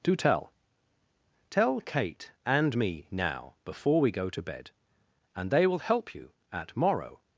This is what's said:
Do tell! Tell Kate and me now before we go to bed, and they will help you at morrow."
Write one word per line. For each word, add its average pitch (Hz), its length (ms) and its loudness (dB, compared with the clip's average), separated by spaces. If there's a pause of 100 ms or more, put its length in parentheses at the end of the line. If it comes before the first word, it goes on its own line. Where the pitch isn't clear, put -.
Do 185 120 4
tell! 127 360 2 (960)
Tell 240 320 2
Kate - 500 -4 (140)
and 139 320 4
me 90 360 0
now 71 440 -2 (100)
before 147 360 0
we 127 100 4
go 92 200 -4
to - 120 -8
bed, 65 280 -10 (640)
and 92 160 -4
they 175 160 4
will 185 120 0
help - 360 -2
you 65 160 -14 (220)
at 82 240 -8
morrow." 101 440 -2 (180)